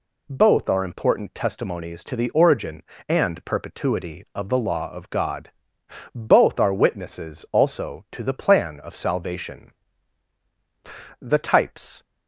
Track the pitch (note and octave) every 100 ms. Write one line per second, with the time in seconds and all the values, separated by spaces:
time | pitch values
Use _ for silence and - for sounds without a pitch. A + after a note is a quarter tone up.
0 | _ _ _ C3 G#3+ C#3 - F#2+ F#2 -
1 | C3 A2 G2+ - A#2 - G#2 F2 E2+ E2+
2 | - A2+ A#2+ D#3 E3+ B2+ F2 D#2 _ -
3 | - E3 G2+ E2 - G#2 - - C#3 G#2+
4 | F2 D#2+ - - G2 B2+ G#2 E2 D#2+ F2
5 | F2 G#2 D#2+ D2 D2 _ _ _ _ -
6 | - A#2+ A2+ A3 A3 - G#2 G2 C3 G2+
7 | F2+ - E2 D#2 - G#2+ C#3 - D#2+ C#2+
8 | _ - A2 C3 - F#3 E2+ C#3+ - -
9 | G2+ F2+ F2+ F2 - C2+ - _ _ _
10 | _ _ _ _ _ _ _ _ - -
11 | - - B2 C#3+ - F3 D#2+ - - -
12 | _ _